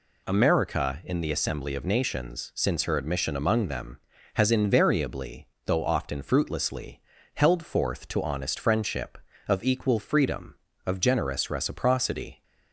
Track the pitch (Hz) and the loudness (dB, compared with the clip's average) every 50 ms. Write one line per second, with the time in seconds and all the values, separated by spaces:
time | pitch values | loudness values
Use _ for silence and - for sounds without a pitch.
0 | _ _ _ _ _ - 98 101 110 147 175 147 95 - - 82 69 67 69 71 | _ _ _ _ _ 0 2 4 4 4 4 4 2 0 0 0 0 0 -2 -6
1 | - 90 90 85 82 78 73 - - 85 78 73 69 71 69 67 65 90 101 123 | -6 -4 -2 -2 0 0 -2 -2 -2 -2 -2 -2 -4 -4 -4 -4 -2 0 0 0
2 | 127 - - 69 62 58 64 69 - - _ - - 98 87 76 - - 80 73 | 0 -2 -4 -6 -6 -6 -10 -10 -12 -12 _ -2 -2 0 0 0 0 0 0 0
3 | 67 76 87 - - - 73 69 71 82 107 120 107 76 69 62 57 58 62 - | 0 0 -2 0 0 -2 -2 0 2 2 2 2 0 -2 -4 -6 -8 -10 -14 -18
4 | _ _ _ - - - _ - 107 101 117 107 104 101 104 139 185 185 120 85 | _ _ _ -20 -20 -6 _ 0 2 4 4 2 4 4 4 4 4 4 2 2
5 | 71 64 - 67 65 60 60 69 - _ _ _ _ - 85 82 - - 82 76 | 0 -2 -4 -6 -6 -6 -10 -14 -16 _ _ _ _ 0 0 0 2 2 0 0
6 | - - 78 71 67 - 127 143 - - 82 80 - - - 65 107 - - _ | 0 -2 -6 -6 0 2 2 2 2 2 -2 -4 -4 -4 -6 -6 -8 -10 -14 _
7 | _ _ _ _ _ _ _ - 143 156 180 170 160 - - 87 71 64 64 - | _ _ _ _ _ _ _ 2 4 4 4 2 -2 -2 0 0 0 0 -2 -6
8 | - - - - 69 76 71 69 69 - - - - 117 110 110 107 - - 65 | -10 -4 -4 -2 -2 -2 -2 -4 -4 -6 -6 0 2 2 2 2 0 -2 -4 -4
9 | 58 - _ - - _ _ - _ - 101 95 - 131 127 127 - 135 120 107 | -6 -6 _ -20 -20 _ _ -14 _ 0 0 2 2 0 0 2 2 2 2 2
10 | - - - 151 143 98 69 50 - 98 - _ _ _ _ _ _ 92 95 95 | 0 2 2 4 4 4 0 -6 -8 -14 -18 _ _ _ _ _ _ -4 -2 2
11 | - 123 131 117 78 67 67 - - - 78 67 - - - - - 123 127 127 | 2 2 2 2 0 0 -2 -4 -4 -4 -4 -4 -4 -6 -6 0 0 2 2 2
12 | - - - 65 - - - _ _ _ _ _ _ _ | 0 -2 -4 -4 -6 -8 -12 _ _ _ _ _ _ _